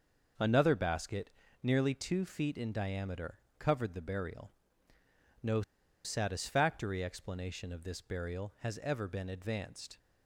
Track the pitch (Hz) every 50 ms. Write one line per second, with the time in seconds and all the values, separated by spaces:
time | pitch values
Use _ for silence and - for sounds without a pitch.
0 | _ _ _ _ _ _ _ - 110 107 117 135 151 160 143 98 98 85 82 80
1 | - - 107 101 - - _ _ _ _ _ _ - 123 131 135 135 139 135 -
2 | - - 180 185 190 - - - 151 147 147 - 120 110 98 107 101 98 95 98
3 | 98 95 90 85 82 - - _ _ _ _ _ - 151 151 127 123 101 85 92
4 | 82 82 95 98 90 82 - - 98 101 _ _ _ _ _ _ _ _ _ _
5 | _ _ _ _ _ _ _ _ - 113 110 110 104 _ _ _ _ _ _ _
6 | - - - 120 107 98 92 - - - - 139 147 160 - - 120 101 95 92
7 | 90 90 - - _ - 92 90 90 92 90 - - 90 87 85 82 92 85 -
8 | - _ 98 87 85 85 87 90 101 101 - _ - 117 101 - - 143 147 117
9 | 104 92 98 95 92 92 95 92 92 107 113 104 90 - - - - - - _
10 | _ _ _ _ _